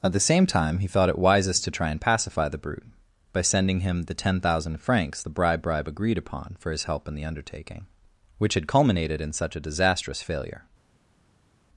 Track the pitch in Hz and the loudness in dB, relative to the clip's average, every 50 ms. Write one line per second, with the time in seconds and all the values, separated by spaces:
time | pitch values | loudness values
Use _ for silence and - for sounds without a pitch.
0 | - 95 90 98 - - 156 180 190 185 - 87 78 78 82 95 101 90 - 98 | 0 2 2 2 2 4 6 4 4 4 4 2 2 2 0 -2 -2 0 2 4
1 | 92 90 - 90 92 92 98 101 92 95 90 - - - - - 87 78 76 78 | 4 4 4 4 6 6 6 6 4 2 -2 -2 -2 -4 -4 -2 -2 -2 -4 -2
2 | - 120 113 113 - - - - 78 76 73 73 - 78 - - - - - _ | 2 2 2 2 0 -4 -2 -2 -2 -2 -2 -6 -8 -10 -10 -10 -14 -20 -20 _
3 | _ _ _ _ _ _ - 95 87 - - 98 95 95 92 92 92 95 87 87 | _ _ _ _ _ _ -2 0 0 2 2 2 2 2 0 0 0 0 -2 -2
4 | 82 - 85 - - 98 95 92 - 85 82 80 78 80 80 76 - - 123 110 | -4 -6 -8 -4 -2 0 0 2 2 2 0 0 -2 -4 -8 -6 0 0 2 2
5 | 82 69 - - - 85 76 - 90 85 82 80 - 85 80 78 76 80 76 85 | 0 -2 -6 -10 -10 -8 -2 0 2 2 2 0 -2 -2 -2 -2 -4 -6 -6 -2
6 | 104 113 110 87 - - - 69 - - 95 - - 85 78 78 - - 78 71 | -2 0 0 -2 -4 -6 -10 -10 -10 -12 -14 -8 -6 -6 -4 -4 -4 -4 -4 -6
7 | _ 78 76 73 76 80 80 73 69 - - 78 82 - - - 95 - _ _ | _ -8 -8 -6 -6 -6 -8 -8 -10 -12 -14 -14 -14 -14 -14 -16 -16 -18 _ _
8 | _ _ _ _ _ _ _ - 107 107 - - 78 - - 139 147 127 98 85 | _ _ _ _ _ _ _ -2 0 0 2 0 -2 4 4 6 6 6 4 4
9 | 80 76 78 76 80 76 76 - 85 78 - 85 73 78 73 80 92 92 92 - | 0 -2 -2 -4 -4 -6 -4 -4 -4 -4 -4 -6 -8 -6 0 4 4 4 4 2
10 | - - 67 - - - 82 71 - - - - - _ _ _ _ _ _ _ | -2 -8 -10 -8 -6 -6 -4 -4 -4 -8 -12 -14 -18 _ _ _ _ _ _ _
11 | _ _ _ _ _ _ _ _ _ _ _ _ _ _ _ | _ _ _ _ _ _ _ _ _ _ _ _ _ _ _